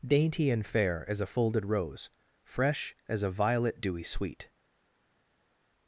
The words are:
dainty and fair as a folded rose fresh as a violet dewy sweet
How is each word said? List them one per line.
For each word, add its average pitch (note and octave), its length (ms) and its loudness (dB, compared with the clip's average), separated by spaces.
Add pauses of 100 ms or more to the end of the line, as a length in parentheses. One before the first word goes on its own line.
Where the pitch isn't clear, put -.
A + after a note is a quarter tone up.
dainty D3 440 4
and A2+ 160 2
fair F2+ 420 0
as G#2 140 -2
a F#2+ 60 -2
folded G#2+ 400 0
rose F2+ 440 -4 (360)
fresh - 500 -2 (140)
as G2+ 160 0
a F#2+ 60 0
violet A#2 520 0
dewy F2 220 -2
sweet - 460 -4 (1400)